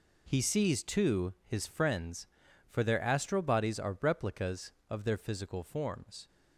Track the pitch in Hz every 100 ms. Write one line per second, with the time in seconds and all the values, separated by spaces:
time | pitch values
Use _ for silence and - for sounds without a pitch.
0 | _ _ - 135 120 208 202 131 - -
1 | 190 98 90 - _ 107 - - 160 98
2 | 82 85 - _ - - _ - 113 113
3 | 110 139 - 196 151 113 110 104 101 95
4 | 147 165 101 - 92 92 - _ _ 107
5 | 107 104 - 101 98 92 85 151 135 87
6 | - - - _ _